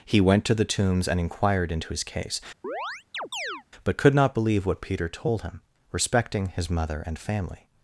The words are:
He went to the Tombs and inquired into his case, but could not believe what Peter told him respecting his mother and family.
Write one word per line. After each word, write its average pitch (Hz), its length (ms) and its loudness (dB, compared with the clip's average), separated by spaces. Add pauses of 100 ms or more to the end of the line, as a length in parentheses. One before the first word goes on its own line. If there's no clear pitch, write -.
He 104 160 6
went 95 240 6
to 117 100 4
the 107 100 2
Tombs 92 420 2
and 90 120 0
inquired 87 520 0
into 80 180 -4
his 87 140 -6
case, - 380 -8 (1400)
but - 120 0
could 139 180 6
not 139 200 4
believe 110 320 2
what 87 160 0
Peter 90 260 -4
told - 340 -2
him 90 200 -12 (300)
respecting 98 580 0
his 82 200 -6
mother 80 360 -2
and 80 120 -8
family. 98 480 -6 (180)